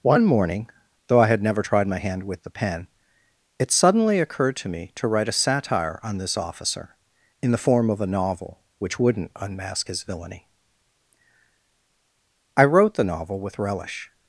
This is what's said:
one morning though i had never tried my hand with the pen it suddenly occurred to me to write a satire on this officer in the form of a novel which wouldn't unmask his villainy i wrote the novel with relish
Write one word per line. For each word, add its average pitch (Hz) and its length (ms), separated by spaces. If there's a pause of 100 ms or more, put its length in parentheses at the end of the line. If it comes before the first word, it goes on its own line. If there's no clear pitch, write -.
one 233 240
morning 104 420 (400)
though 123 120
i 113 80
had 107 160
never 107 180
tried 101 260
my 95 120
hand 92 260
with 95 200
the - 60
pen 87 380 (680)
it 127 120
suddenly 208 500
occurred 135 380
to 101 120
me 85 260
to - 120
write 107 200
a 113 60
satire 101 680
on 107 140
this 95 220
officer - 580 (460)
in 123 100
the 113 60
form 120 340
of 101 100
a 104 60
novel 92 540 (180)
which 95 220
wouldn't 113 340
unmask 98 560
his 92 160
villainy 87 460 (2000)
i 139 80
wrote 190 300
the 117 100
novel 90 340
with 98 180
relish 98 540 (180)